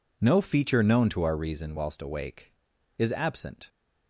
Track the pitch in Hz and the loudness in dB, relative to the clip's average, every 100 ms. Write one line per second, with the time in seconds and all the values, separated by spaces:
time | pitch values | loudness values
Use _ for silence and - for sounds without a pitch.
0 | _ _ 113 185 - 147 139 120 107 120 | _ _ 4 4 2 0 2 4 4 4
1 | 113 90 80 78 80 76 78 78 76 - | 4 2 0 0 -4 -6 -6 -6 -6 -6
2 | 71 73 69 - - _ _ _ _ - | -8 -6 -8 -12 -20 _ _ _ _ -4
3 | 113 87 160 - 73 - - _ _ _ | -2 -2 -4 -6 -12 -14 -20 _ _ _